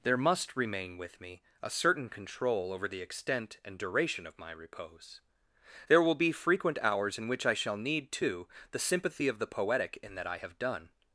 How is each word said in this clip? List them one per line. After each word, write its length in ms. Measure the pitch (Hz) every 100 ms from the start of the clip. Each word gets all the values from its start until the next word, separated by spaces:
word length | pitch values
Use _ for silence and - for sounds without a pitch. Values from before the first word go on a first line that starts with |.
There 140 | 120 127
must 380 | 147 180 -
remain 420 | 131 113 98 92 90
with 240 | 87 -
me 200 | 90 90 _ _
a 80 | 110
certain 400 | - 170 170 120
control 640 | - 98 - 127 107 90
over 160 | 95 95
the 140 | 95
extent 560 | 90 - - 131 110 -
and 120 | 104 95
duration 480 | 98 117 160 -
of 140 | 82 -
my 120 | 82
repose. 720 | 80 82 - 82 82 - - _ _ _ _ - - -
There 140 | 156
will 140 | 165 151
be 160 | 165
frequent 460 | - - 185 180 143
hours 360 | 113 101 101 107
in 100 | 113
which 180 | 127 127
I 80 |
shall 240 | 110 113 104
need, 340 | 120 156 131
too, 360 | - 139 87 90 - -
the 80 | 123
sympathy 480 | - 180 180 - 139
of 120 | 107
the 80 | 110
poetic 500 | - 101 127 90 -
in 140 | 104 95
that 120 | 87
I 100 | 87
have 220 | 92 -
done. 320 | 127 98 80 _ _